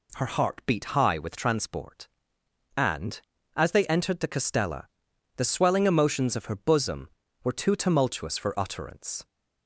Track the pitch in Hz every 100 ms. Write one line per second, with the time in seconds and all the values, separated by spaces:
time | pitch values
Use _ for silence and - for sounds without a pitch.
0 | _ - 127 - 120 - - 107 - 143
1 | 117 82 80 - 123 110 - 80 - _
2 | - _ _ _ _ _ _ - 123 76
3 | 101 - _ _ _ - 160 208 175 165
4 | 170 180 156 139 - 127 95 69 - _
5 | _ _ _ - 123 - 180 190 196 160
6 | 147 - 127 110 - 101 - 156 123 71
7 | 67 _ _ _ 127 - - 202 185 156
8 | 131 - 80 - 101 101 95 - 67 -
9 | - - - _ _ _